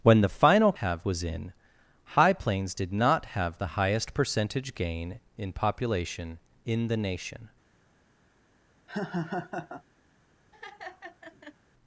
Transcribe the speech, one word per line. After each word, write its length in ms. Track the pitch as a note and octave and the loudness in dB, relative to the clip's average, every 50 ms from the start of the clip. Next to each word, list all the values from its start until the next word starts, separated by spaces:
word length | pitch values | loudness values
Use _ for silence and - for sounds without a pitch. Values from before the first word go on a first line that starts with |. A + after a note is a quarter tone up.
| - | 8
When 180 | A#2 A2+ A2 | 8 8 8
the 80 | G2+ F#2+ | 6 4
final 440 | - - - D3+ F3+ G#3+ A3 G#3 - | 4 6 6 8 8 8 6 4 2
have 300 | - - F#2 E2+ E2 - | 2 -2 -2 -2 -2 -2
was 180 | G#2 F#2 E2+ F2 | -4 -4 -2 -4
in, 300 | E2 D#2+ E2+ F2+ F#2 - _ _ _ _ _ _ _ _ _ _ | -6 -6 -6 -8 -12 -14 _ _ _ _ _ _ _ _ _ _
High 300 | - - C#3+ D#3 F#3 F#3+ | -2 4 4 4 4 4
Plains 420 | F#3+ - A#2 G2 F#2+ G2 F#2 - | 0 -2 -2 -2 0 -2 -4 -4
did 180 | - G2 F2 | -6 -6 -4
not 360 | G2 G#2 A#2 C3+ D#3+ D#3 - | 0 2 4 4 2 2 -2
have 300 | - - G#2 F2+ E2+ E2 | -6 -4 -2 -2 -2 -2
the 100 | - G2+ | -6 -8
highest 460 | E2 - G#2 G2 F#2+ G#2 A2+ - - - | -6 -2 0 0 2 2 0 -2 -4 -2
percentage 640 | - C#3 - - A2 G#2 G#2+ - C#3 C3 C3+ - | -2 -2 0 0 -2 -2 -2 -4 -6 -8 -8 -6
gain 440 | - F#2 E2+ E2 E2 E2+ F2 F#2 - _ _ _ | -4 -4 -4 -4 -6 -8 -8 -10 -14 _ _ _
in 160 | - G#2 F#2+ F2+ | -10 -10 -10 -6
population 840 | - - G#2+ G2+ - B2+ A#2 A2 F2+ E2+ - - - E2+ E2 E2 D#2+ _ _ _ _ _ | -2 -2 -2 -2 -2 -2 -2 -2 -2 -2 -6 -8 -10 -10 -12 -12 -14 _ _ _ _ _
in 220 | A#2+ A2+ A2+ A#2 | -4 -2 -2 0
the 100 | A2 A#2 | -2 -2
nation. 540 | A2+ G#2 F#2+ F#2 E2+ - - - - A2+ G#2+ _ _ _ _ _ _ _ _ _ _ _ _ _ _ _ _ _ _ _ _ _ _ _ _ _ _ _ _ - G#3 G3 - - F3+ D#3+ - G3+ F3+ E3+ - - F3 D#3+ _ - - _ _ _ _ _ _ _ _ _ _ _ _ _ _ _ - A4 G4+ - _ E4+ F4+ F4+ _ G4+ E4+ _ _ E4+ D#4+ E4 _ D#4 D4+ _ _ _ _ _ _ _ | -2 -2 -4 -4 -6 -8 -14 -14 -16 -18 -20 _ _ _ _ _ _ _ _ _ _ _ _ _ _ _ _ _ _ _ _ _ _ _ _ _ _ _ _ -6 -6 -6 -4 -4 -6 -4 -4 -6 -6 -6 -6 -10 -10 -10 _ -16 -18 _ _ _ _ _ _ _ _ _ _ _ _ _ _ _ -20 -20 -20 -18 _ -16 -18 -16 _ -20 -20 _ _ -20 -20 _ _ -20 -20 _ _ _ _ _ _ _